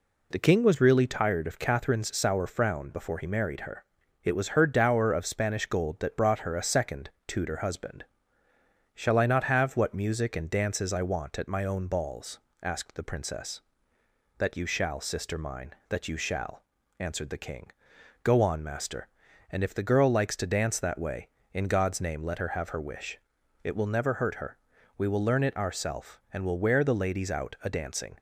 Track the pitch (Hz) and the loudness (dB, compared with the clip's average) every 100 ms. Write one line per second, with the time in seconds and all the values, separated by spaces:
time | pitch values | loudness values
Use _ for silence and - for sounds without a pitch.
0 | _ _ _ 95 - 190 240 156 127 131 | _ _ _ 2 6 8 6 8 8 8
1 | 127 - 107 87 80 - - 120 - 113 | 4 2 2 2 -2 -4 0 0 0 0
2 | 107 - 107 95 87 - 113 78 69 - | -2 0 2 2 0 0 0 0 -6 -8
3 | - 85 82 107 98 69 - - _ _ | -6 -6 -4 -2 -2 -4 -10 -12 _ _
4 | _ _ 87 90 98 151 160 123 117 117 | _ _ -2 0 0 2 4 4 4 4
5 | 110 82 - - 107 107 - 95 78 - | 2 2 -2 -2 -2 -2 -2 -2 -2 -2
6 | 90 - 110 107 - 85 - 135 - 71 | -4 2 2 2 -2 -4 0 0 0 -6
7 | 69 _ - 107 78 78 101 87 - - | -12 _ -6 -4 -2 -4 -4 -6 -10 -12
8 | - _ _ _ _ _ _ _ _ - | -20 _ _ _ _ _ _ _ _ -4
9 | - 113 120 127 - 127 131 - 107 95 | 2 4 6 2 4 2 2 2 0 0
10 | 104 110 117 92 82 101 104 - 92 92 | -2 0 -2 -2 -2 0 0 -2 -2 0
11 | 92 92 71 - - 95 98 95 90 92 | 0 -2 -4 -6 -4 -2 -2 -2 -2 -2
12 | 73 60 - - _ _ 90 80 - - | -2 -8 -12 -16 _ _ -6 -6 -8 -10
13 | - 90 - - - - _ _ _ _ | -8 -8 -6 -8 -10 -14 _ _ _ _
14 | _ _ _ _ 98 - 87 - 87 69 | _ _ _ _ -2 0 -4 -2 -2 -2
15 | - 80 - 85 76 64 64 - _ - | -6 -6 -4 -6 -6 -8 -12 -16 _ -6
16 | - 80 - 78 52 - _ _ _ _ | -4 -4 -2 -2 -4 -10 _ _ _ _
17 | 87 - 73 76 - 67 - _ _ - | -6 -6 -8 -8 -8 -12 -14 _ _ -20
18 | - _ - 123 101 80 76 76 - 65 | -20 _ 4 6 6 2 -4 -8 -8 -8
19 | - _ _ - _ 92 95 - 101 127 | -12 _ _ -20 _ -2 -2 -2 4 6
20 | 135 113 104 - 92 101 113 - 90 - | 6 4 0 -2 0 2 2 0 -4 -2
21 | 82 62 - _ _ 92 95 95 95 90 | -4 -6 -10 _ _ -4 2 2 2 0
22 | 87 78 80 85 87 87 82 85 71 60 | -4 -4 -4 -4 -4 -4 -4 -6 -6 -10
23 | - - _ _ _ _ - 92 104 113 | -12 -14 _ _ _ _ -4 -2 0 0
24 | 131 123 117 - 71 - _ _ _ - | 0 0 -2 -2 -10 -12 _ _ _ -4
25 | 101 101 104 131 139 - 95 - 82 67 | 0 2 2 2 0 0 -4 -2 -6 -6
26 | - - _ 95 95 87 107 127 143 110 | -10 -20 _ -4 -2 2 4 4 4 2
27 | 92 92 95 73 65 - - 87 69 - | 0 -2 -2 -4 -6 -6 -4 -4 -4 -8
28 | 52 - | -10 -14